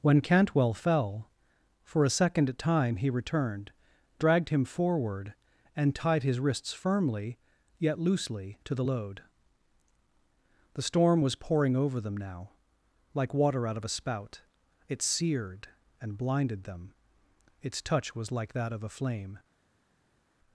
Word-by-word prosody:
When 145 -1 +7
Cantwell 145 - +5
fell, 110 - 0 0.5
for 155 - +2
a 140 - +4
second 155 -4 +3
time, 155 -8 +2
he 135 +3 0
returned, 120 -5 -2 0.5
dragged 160 +1 +4
him 145 -4 +2
forward, 115 - -2 0.4
and 145 -2 +2
tied 160 -1 +1
his 130 -3 +1
wrists 135 -4 -1
firmly, 130 - -1 0.4
yet 155 -2 0
loosely, 115 - -2
to 145 - -4
the 130 -1 -1
load. 115 -7 -3 1.5
The 140 - -5
storm 170 +2 +5
was 130 -3 +2
pouring 145 -6 +1
over 135 -2 +1
them 105 -3 -6
now, 95 -1 -10 0.6
like 135 -2 -1
water 140 -4 +2
out 110 0 -4
of 115 - -8
a - - -2
spout; 110 -6 -6 0.4
it - - -6
seared 115 - 0 0.3
and 105 -4 -9
blinded 130 -6 -1
them; 95 -1 -13 0.7
its - - -5
touch - - -1
was 115 -2 -7
like 115 -4 -5
that 115 -2 -4
of 110 - -9
a 110 - -8
flame. 105 -6 -6
130 Hz, 140 wpm, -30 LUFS, 110-150 Hz, 1.5 s, When